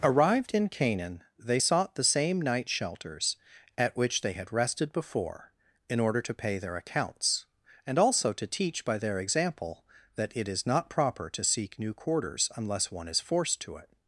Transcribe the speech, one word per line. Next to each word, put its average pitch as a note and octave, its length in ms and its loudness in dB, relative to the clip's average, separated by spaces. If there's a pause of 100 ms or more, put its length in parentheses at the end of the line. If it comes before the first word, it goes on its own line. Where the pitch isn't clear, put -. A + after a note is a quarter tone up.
Arrived D#3+ 520 6
in G#3 120 4
Canaan F2+ 560 0 (140)
they A#2+ 220 0
sought F3 400 2
the C3 80 0
same E3+ 360 2
night B2+ 280 0
shelters - 680 -4 (400)
at A#2+ 200 0
which B2 240 0
they G2+ 120 -2
had F2+ 200 -8
rested B2 400 0
before, - 600 -4 (360)
in B2 100 0
order A2+ 240 2
to - 100 -8
pay G#2+ 260 -2
their F2+ 180 -6
accounts, - 720 -4 (380)
and C3+ 140 0
also G#3 340 4
to G#2+ 140 -6
teach - 380 -2
by A2+ 120 0
their G#2 220 -2
example G2 680 -2 (300)
that A2 220 -4
it A2 100 -2
is G2 180 -4
not C#3 240 2
proper B2+ 400 0
to - 140 -6
seek - 380 -2
new G#2+ 120 -2
quarters - 600 -2
unless G#2 380 -2
one E2+ 160 -8
is E2 100 -2
forced - 420 0
to D#2 160 -10
it. D#2+ 140 -18 (160)